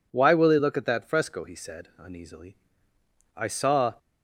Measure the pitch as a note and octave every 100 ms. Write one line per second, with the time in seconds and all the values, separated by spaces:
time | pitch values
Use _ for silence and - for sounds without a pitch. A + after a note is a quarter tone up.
0 | _ B2+ C#3 E3 D#3+ D3+ C#3+ C#3 A#2 A#2
1 | - D#3+ - F2+ D#2+ E2+ - E2 F2 _
2 | E2+ F2 E2 D#2 F2+ _ _ _ _ _
3 | _ _ _ - A2 - C#3 C#3+ A#2+ -
4 | _ _